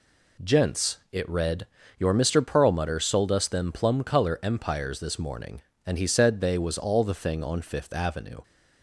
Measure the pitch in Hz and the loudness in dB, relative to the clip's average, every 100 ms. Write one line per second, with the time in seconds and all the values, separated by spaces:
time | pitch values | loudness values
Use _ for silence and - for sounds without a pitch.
0 | _ _ _ _ 87 147 101 58 - - | _ _ _ _ 2 4 4 0 -4 -6
1 | _ 92 - 85 82 85 - _ - _ | _ -8 -4 -2 0 -2 -8 _ -20 _
2 | 92 104 127 151 127 147 131 82 78 80 | 2 4 4 2 4 6 6 4 -2 -2
3 | - 104 98 98 - 90 90 - 113 127 | 0 0 2 0 0 -2 -4 0 0 0
4 | 131 143 90 - 101 113 - 73 67 69 | 0 0 2 -2 -4 -4 -4 -4 -6 -6
5 | 80 - 80 60 50 53 _ _ - 87 | -8 -6 -6 -8 -12 -14 _ _ -6 -2
6 | 92 - 117 104 92 90 85 76 104 107 | 0 4 4 4 0 0 -2 -4 0 0
7 | 104 98 85 80 69 85 - 71 - - | 0 -2 -4 -4 -4 -4 -4 -8 -6 -4
8 | 87 78 - 57 - _ _ _ | -4 -4 -12 -16 -18 _ _ _